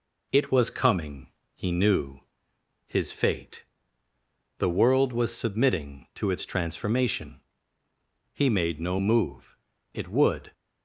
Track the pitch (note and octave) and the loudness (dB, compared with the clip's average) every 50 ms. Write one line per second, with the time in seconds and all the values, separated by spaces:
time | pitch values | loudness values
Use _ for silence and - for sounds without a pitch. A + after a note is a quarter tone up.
0 | _ _ _ _ _ _ - C#3 C#3 - C3 C3 A#2 - - - - B2+ G#2 F2+ | _ _ _ _ _ _ 0 0 2 4 2 2 2 2 -2 2 2 2 2 2
1 | D#2 D2+ C#2+ C2+ C2 _ _ _ _ _ _ _ - F2+ F2 F2 G2 G#2+ G2 D#2+ | -2 -6 -10 -12 -14 _ _ _ _ _ _ _ -2 -2 0 2 4 4 4 2
2 | C#2+ C#2 C#2 C#2 _ _ _ _ _ _ _ _ _ _ _ _ _ _ - G2 | 0 -4 -12 -18 _ _ _ _ _ _ _ _ _ _ _ _ _ _ -2 -2
3 | E2+ - - - - G#2 D#2+ B1+ B1+ _ - - _ _ _ _ _ _ _ _ | -2 -2 -4 -2 -2 -2 -2 -4 -10 _ -20 -20 _ _ _ _ _ _ _ _
4 | _ _ _ _ _ _ _ _ _ _ _ _ G2 F2+ F2 F#2 A2 B2+ C3 C3 | _ _ _ _ _ _ _ _ _ _ _ _ -2 0 2 4 4 4 4 2
5 | C3+ B2+ A#2+ A#2 A#2+ A2+ - - - A2+ F#2+ G#2+ C3+ C3 G2+ E2 D2 C#2+ C#2+ C2+ | 0 0 0 -2 -2 -2 -2 -2 -4 -2 0 2 2 2 2 0 -6 -8 -14 -16
6 | - _ _ - A2 G2 F#2 - - - - F#2+ E2+ E2 - - - G#2 A#2 B2+ | -20 _ _ -4 -2 -2 -2 -2 -4 -4 -4 -2 -2 -2 -4 -4 -2 -2 0 0
7 | B2+ A#2 - - D#2+ D2 C2+ C2+ _ _ _ _ _ _ _ _ _ _ _ _ | 0 -2 -4 -6 -10 -12 -16 -20 _ _ _ _ _ _ _ _ _ _ _ _
8 | _ _ _ _ _ _ _ - C#3+ C3 A2 F#2 E2+ E2+ E2 D2 E2 F2 F#2 F#2+ | _ _ _ _ _ _ _ 0 0 2 2 2 0 0 -2 -2 -2 -2 0 0
9 | G2 G#2 A#2 A#2 F2+ C#2 C2+ - - - _ _ _ _ _ _ _ _ _ A2 | 2 2 2 2 2 0 -6 -16 -20 -20 _ _ _ _ _ _ _ _ _ -10
10 | G2 E2+ G2 B2+ D3 A2 E2 D2 - - _ _ _ _ _ _ | -10 -4 0 2 2 2 2 -2 -8 -16 _ _ _ _ _ _